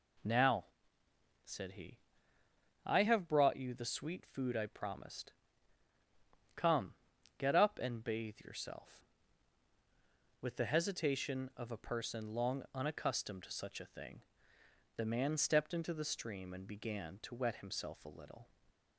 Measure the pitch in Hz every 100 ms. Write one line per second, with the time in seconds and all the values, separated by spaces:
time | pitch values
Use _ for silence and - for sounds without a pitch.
0 | _ - 104 120 131 104 - _ _ _
1 | _ _ _ _ - - 95 95 82 -
2 | _ _ _ _ _ _ _ _ - 175
3 | 208 226 170 151 139 127 127 123 120 -
4 | 151 180 - - 127 117 107 - 101 85
5 | - - - _ _ _ _ _ _ _
6 | _ _ _ - _ - 170 151 90 -
7 | _ _ - _ 139 165 208 - 127 117
8 | 113 110 110 107 - - - 50 - -
9 | _ _ _ _ _ _ _ _ _ _
10 | _ _ _ _ 131 - 113 151 180 180
11 | 147 135 - 131 131 - 117 113 - 120
12 | - 117 107 113 120 135 - 131 143 -
13 | 143 127 - 95 - - 101 - 87 73
14 | 71 - - _ _ - - _ _ -
15 | 110 117 139 156 - 151 - 170 165 156
16 | 151 - 117 98 92 92 98 101 113 104
17 | 82 98 - 120 123 - 98 - 87 80
18 | 78 80 76 - 120 _ - _ _